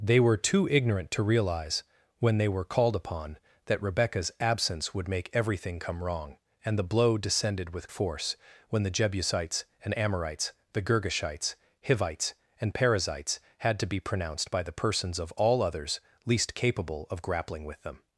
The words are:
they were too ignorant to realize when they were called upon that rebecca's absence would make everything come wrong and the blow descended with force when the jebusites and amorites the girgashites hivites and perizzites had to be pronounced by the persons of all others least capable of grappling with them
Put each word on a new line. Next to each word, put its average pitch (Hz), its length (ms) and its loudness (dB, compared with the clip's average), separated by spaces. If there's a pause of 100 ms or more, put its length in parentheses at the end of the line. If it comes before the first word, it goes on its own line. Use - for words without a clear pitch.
they 117 160 6
were 117 180 6
too 190 300 2
ignorant 117 440 2
to - 120 0
realize 92 600 2 (340)
when 110 220 4
they 107 100 4
were 95 140 0
called 117 320 4
upon 78 420 -6 (300)
that - 160 2
rebecca's 101 560 0
absence 110 560 0
would 92 120 -2
make 92 240 -2
everything 101 460 0
come 87 260 -6
wrong 80 340 -6 (280)
and 107 140 2
the 92 100 -2
blow 113 300 4
descended 98 520 -2
with 85 180 -8
force - 500 -4 (340)
when 110 120 2
the 98 80 0
jebusites 92 760 -2 (200)
and 104 140 -2
amorites 90 540 -2 (200)
the 110 80 -2
girgashites 95 760 -2 (300)
hivites 98 480 0 (260)
and 107 140 -2
perizzites 95 640 0 (200)
had 110 200 0
to 110 80 -2
be 95 120 -2
pronounced 82 500 -4
by 90 140 0
the 82 100 -8
persons 92 460 -2
of 82 160 -6
all 117 260 2
others 82 380 -2 (260)
least 117 300 0
capable 80 560 -2
of 90 100 -6
grappling 82 440 -4
with 73 180 -12
them 73 160 -10 (180)